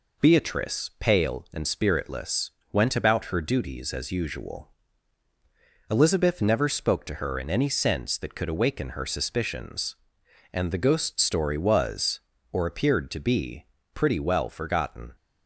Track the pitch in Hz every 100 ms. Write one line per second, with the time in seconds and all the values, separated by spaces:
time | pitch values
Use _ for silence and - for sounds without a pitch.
0 | _ _ 151 165 - 69 - - - _
1 | - 101 73 62 - - 78 - 104 82
2 | - 65 - - - _ _ 101 113 -
3 | 107 110 - 90 78 127 87 64 - 65
4 | - 92 80 - 50 50 - _ _ _
5 | _ _ _ _ _ _ _ _ _ 113
6 | 160 185 180 - 104 113 143 - - 90
7 | - 76 71 65 67 95 139 - 120 76
8 | 58 - 78 - 80 82 127 - 69 71
9 | 67 73 - 120 110 64 - - - -
10 | _ _ _ _ _ 90 90 90 127 156
11 | - - - 87 76 76 95 104 58 50
12 | - - _ _ _ 92 85 - 147 110
13 | 67 78 71 120 64 58 _ _ _ -
14 | 151 90 73 87 58 - 80 85 73 -
15 | 58 - _ _